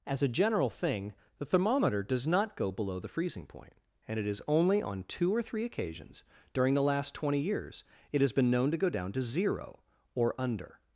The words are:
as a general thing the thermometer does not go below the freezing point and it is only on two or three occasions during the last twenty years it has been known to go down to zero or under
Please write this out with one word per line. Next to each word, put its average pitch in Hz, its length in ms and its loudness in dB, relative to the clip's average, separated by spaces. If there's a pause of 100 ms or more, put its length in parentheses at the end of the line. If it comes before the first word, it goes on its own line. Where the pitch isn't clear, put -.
as 139 180 0
a 139 40 4
general 165 420 2
thing 107 440 -2 (240)
the 147 80 -6
thermometer 185 580 2
does 127 240 -2
not 185 300 0
go 98 140 0
below 95 280 -4
the 87 80 -8
freezing 156 380 -4
point - 280 -18 (340)
and 110 120 -2
it 104 60 -2
is 104 220 -2
only 175 340 4
on 98 220 -4
two 180 300 0
or 233 80 0
three 220 220 -6
occasions 82 600 -8 (300)
during 131 200 4
the 139 80 4
last 143 320 0
twenty 143 260 0
years 143 440 -4 (280)
it - 100 2
has 131 120 4
been 127 180 4
known 123 200 4
to 165 60 0
go 180 120 0
down 95 240 -2
to 131 80 -2
zero 127 600 -4 (320)
or 117 220 2
under 123 440 -4 (140)